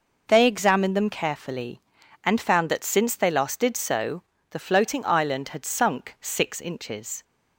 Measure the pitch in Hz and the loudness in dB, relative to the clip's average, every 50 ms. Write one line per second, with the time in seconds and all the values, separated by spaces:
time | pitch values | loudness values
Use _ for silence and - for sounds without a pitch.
0 | _ _ _ _ _ - 214 226 240 247 208 180 185 202 190 196 190 190 190 202 | _ _ _ _ _ 4 6 6 6 6 2 2 2 4 4 4 2 2 0 0
1 | 208 208 - - 170 156 147 - - - 127 127 120 120 - _ _ _ _ _ | 0 -2 -2 -4 -4 -4 -4 -6 -8 -10 -8 -8 -8 -10 -12 _ _ _ _ _
2 | - _ - _ _ 175 208 226 - - 185 175 165 151 156 - - - - 196 | -20 _ -20 _ _ 0 0 0 2 4 4 4 4 2 -2 -2 -2 0 0 0
3 | 190 185 - - 208 180 156 139 139 143 - - 240 254 233 - - - 139 110 | 0 0 -2 0 0 0 2 0 -2 -2 -2 -2 -2 0 0 -4 -4 -2 -2 -2
4 | 110 117 143 180 _ _ _ _ _ _ - 160 - - 185 190 220 - - 277 | -2 -4 -6 -8 _ _ _ _ _ _ -12 -12 -2 2 2 2 2 2 -2 -4
5 | - - 175 165 156 147 135 135 139 - - 147 - - - - 247 214 139 123 | 0 2 2 2 2 0 -2 -4 -6 -8 -10 -10 -8 -8 -2 0 0 0 0 -4
6 | _ - - _ - - - - 165 - - - - 175 165 - - - 113 107 | _ -16 -20 _ -10 -8 -2 -2 -2 -4 -4 -12 -10 -10 -10 -10 -10 -12 -12 -12
7 | 110 - - - _ _ _ _ _ _ _ | -10 -12 -14 -14 _ _ _ _ _ _ _